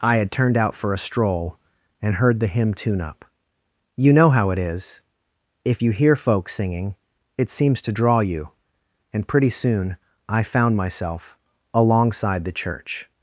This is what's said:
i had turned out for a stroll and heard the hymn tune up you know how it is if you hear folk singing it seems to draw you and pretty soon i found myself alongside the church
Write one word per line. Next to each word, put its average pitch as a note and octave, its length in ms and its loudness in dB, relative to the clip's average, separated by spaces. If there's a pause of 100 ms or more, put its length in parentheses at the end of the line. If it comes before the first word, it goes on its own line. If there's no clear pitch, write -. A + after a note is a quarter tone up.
i A#2 160 4
had G#2 140 0
turned B2+ 260 0
out A2 160 0
for G2+ 200 -4
a F#2+ 40 -2
stroll F#2 600 -2 (440)
and G#2+ 140 -2
heard A#2 240 2
the A2 80 0
hymn G#2+ 260 -2
tune G2 280 -4
up D2+ 240 -10 (720)
you C3+ 160 4
know D#3 200 6
how G#2+ 180 2
it F#2 80 0
is F2+ 440 -6 (640)
if B2 200 -2
you A#2 100 2
hear C#3+ 240 4
folk G#2 320 0
singing F#2 480 -6 (420)
it B2+ 120 -2
seems C#3 320 0
to - 100 -4
draw A#2 300 2
you E2 300 -4 (640)
and G#2+ 140 -4
pretty C3+ 220 2
soon G2 480 -2 (320)
i A2 140 -2
found A#2+ 340 0
myself F2+ 600 -6 (360)
alongside A2+ 720 2
the F2+ 80 -4
church - 560 -10 (140)